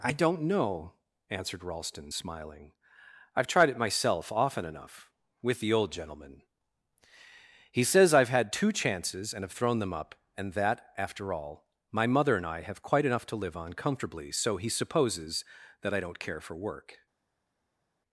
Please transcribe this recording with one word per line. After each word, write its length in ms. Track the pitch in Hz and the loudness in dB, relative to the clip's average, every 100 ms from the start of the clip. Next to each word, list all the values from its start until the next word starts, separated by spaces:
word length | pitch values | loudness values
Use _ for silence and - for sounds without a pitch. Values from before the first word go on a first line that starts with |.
"I 100 | - | -2
don't 280 | 147 165 175 | 2 2 2
know," 520 | 156 196 113 87 82 _ _ _ _ | 0 0 0 -2 -8 _ _ _ _
answered 340 | 98 90 90 | -6 -6 -8
Ralston, 480 | 90 82 78 - 73 | -8 -8 -8 -12 -10
smiling. 680 | - 87 80 78 76 78 _ _ - - - - | -8 -8 -8 -10 -14 -20 _ _ -20 -20 -20 -2
"I've 140 | - 131 | 0 4
tried 200 | 180 160 | 6 6
it 160 | 117 | 6
myself 460 | 117 - 123 87 - | 0 2 2 0 0
often 340 | 110 135 - | 2 2 0
enough 460 | 85 76 73 - - _ _ _ | -6 -8 -16 -20 -20 _ _ _
with 160 | 120 123 | -2 0
the 140 | 107 | 2
old 180 | 110 101 | 2 2
gentleman. 540 | 87 78 76 71 67 _ _ _ _ _ _ _ - - - - - _ | -4 -10 -14 -18 -20 _ _ _ _ _ _ _ -20 -20 -20 -20 -20 _
He 100 | - | 0
says 320 | - 190 185 | 4 8 10
I've 140 | 147 123 | 8 6
had 240 | 127 107 | 2 0
two 180 | - 208 | 0 0
chances 640 | 208 135 95 - 92 107 | 2 -2 -2 -4 -6 -8
and 80 | 110 | -8
have 100 | 95 | -10
thrown 280 | - 120 117 | -2 0 2
them 120 | 98 | -2
up, 220 | 82 78 - _ - | -6 -8 -16 _ -10
and 160 | 98 | -6
that, 400 | 95 101 117 - - | 0 0 0 -6 -8
after 360 | 98 - 98 | -8 -6 -6
all, 340 | 85 73 78 _ _ _ | -6 -6 -14 _ _ _
my 160 | 110 117 | 0 2
mother 300 | 135 143 104 | 4 4 2
and 100 | 85 | 0
I 140 | 82 | -8
have 200 | 82 98 | -8 -12
quite 260 | - 143 143 | 0 2 2
enough 200 | 120 - | -2 -4
to 100 | 110 | -6
live 200 | 95 85 | -6 -6
on 160 | 82 | -10
comfortably, 580 | - 147 135 82 82 71 | -4 -4 -2 -6 -8 -8
so 260 | - 120 98 | -4 -2 -2
he 120 | 110 | -4
supposes 760 | - 98 165 123 87 80 80 - - - _ | -4 -2 0 0 -2 -8 -10 -10 -20 -20 _
that 140 | 104 | -4
I 40 | 98 | -4
don't 220 | 90 87 | -4 -10
care 200 | - 78 | -10 -10
for 140 | - | -10
work. 460 | 82 101 69 - - _ _ _ _ _ _ _ _ _ _ _ | -8 -8 -8 -16 -20 _ _ _ _ _ _ _ _ _ _ _